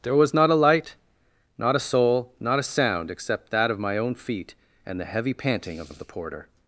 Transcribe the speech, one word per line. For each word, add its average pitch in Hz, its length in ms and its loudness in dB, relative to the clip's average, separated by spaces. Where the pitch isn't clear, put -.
There 127 120 -2
was 147 180 6
not 160 160 6
a 165 60 6
light, 156 400 4
not 120 180 0
a 143 40 0
soul, 123 600 2
not 123 200 -2
a 139 40 -4
sound 90 480 -2
except - 400 -6
that 113 180 2
of 104 100 -4
my 101 180 -4
own 120 180 -2
feet 101 400 -10
and 95 140 -8
the 87 60 -6
heavy 117 280 -4
panting 104 460 -6
of 78 120 -14
of 71 120 -20
the - 60 -14
porter. 80 440 -12